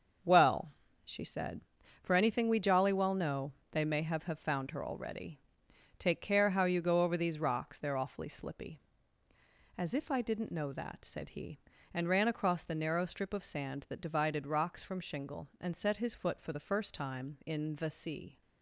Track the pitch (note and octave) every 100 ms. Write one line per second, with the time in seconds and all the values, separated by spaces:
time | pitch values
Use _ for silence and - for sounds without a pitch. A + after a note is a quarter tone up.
0 | _ _ E3+ F3+ C#3 F2 D3+ - _ _
1 | - - - - - F2+ - _ - -
2 | - F3+ A3 A#3 A3+ A3+ F#3+ F#3 G3 F#3+
3 | F#3+ F#3+ D#3+ C#3 C#3 - _ D#3 D#3 D3+
4 | D#3+ D#3+ - D#3 - C#3 C3+ D3 - -
5 | - - - D3+ _ _ _ - - -
6 | F#3 E3+ - G3+ G3+ F#3+ F3+ F3+ E3+ F3
7 | F3 E3+ E3+ D3+ D3 A#2+ - - D3 C3+
8 | C3 - D#3 - D3 - - D#3 _ _
9 | _ _ _ _ _ _ _ - E3+ B3+
10 | - C4 A#3 G#3+ A3+ E3 D3 C#3 - -
11 | - - - - F3 D#3 - - - E3+
12 | E3+ F#3 A3 A3+ G3 F3 - D#3 D#3 E3+
13 | F3+ - G3 G3+ - D3 C#3 C#3 - C3+
14 | D#3+ D#3 D#3 D3+ C#3+ D3+ E3+ - - F#3
15 | - C#3+ C#3 E3 D#3 _ F3+ E3 G3+ G#3
16 | A#3 - F3 - - D3 - G3+ G#3 -
17 | C#3 C3 C3+ D3 - D#3 D3+ D3+ D#3 -
18 | E3 D3 - - _ _